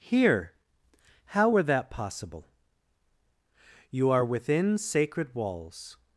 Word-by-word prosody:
"Here! 245 -1 +2 0.7
How 210 +3 +3
were 205 -5 +4
that 140 -4 0
possible?" 100 -4 -10 1.4
"You 130 0 +1
are 125 -1 +4
within 150 - 0
sacred 155 -7 -2
walls. 90 -8 -9
145 Hz, 95 wpm, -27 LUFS, 120-200 Hz, 1.4 s, were